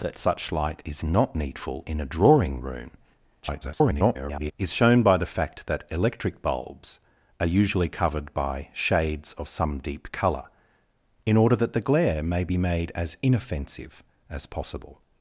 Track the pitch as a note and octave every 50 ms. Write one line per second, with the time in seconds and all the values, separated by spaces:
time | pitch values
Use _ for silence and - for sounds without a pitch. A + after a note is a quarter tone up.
0 | - E2+ - - - F#2 E2+ - - - E2+ D#2 D2+ D#2 D#2+ - - D#2+ D2 -
1 | - D#2 E2 G2+ - - - D#2+ D2 C2+ C2 - - - C2 - - - D#2+ D2+
2 | D2 C2+ C#2+ D#2 F#2 B2+ D#3 C#3+ F#2 C#2+ C2+ B1 B1 C2 B1+ B1 A#1+ B1 - _
3 | _ _ _ _ _ _ _ _ - - D2 D2 - C#2 D2+ - D#3 B2 - D2+
4 | F2+ A#2+ - C#2 C#2 C#2+ D2 D2 D2+ D2+ _ - G2 F2 - - A#2 A#2 A#2+ B2
5 | A2 G#2 F#2 F2 E2+ - - - D#2+ D2 - - - - D#2 - - - D#2+ E2
6 | F#2+ A#2+ - - - F#2 - - - D#2 C2+ B1 B1 - C#2 C#2 - - - -
7 | _ _ _ _ _ _ _ _ F2 E2+ F2 G2 G#2 F#2+ - F#2+ F2 D#2+ - -
8 | F2+ E2 D2 D#2 D2 C#2 _ C#2+ C#2 C#2 C2+ C#2 D2+ - _ - - - F#2+ E2+
9 | D#2+ D#2 D#2 D2+ D2 - - - D2+ - - - F2 D2+ D2 C#2 C2+ - C#2+ -
10 | _ - - - - F#2 D2+ C2 - - _ _ _ _ _ _ _ _ _ _
11 | _ _ _ _ _ A2 G#2+ A2 A2 A#2 - A2 A#2 A2 - A#2 G#2 - C#3 D#3+
12 | F3 B2 D#2+ D2+ D#2 E2+ F2 F2 F2+ E2+ F2+ F2+ F2+ F2+ F2 E2 E2+ - - -
13 | E2+ D#2+ - _ - C3 C3 G#2+ - - F2+ D2 C#2+ - - - - - - -
14 | - _ _ _ _ _ D2+ D2 - - - D2+ C#2+ - - - - C#2+ - _
15 | _ _ _ _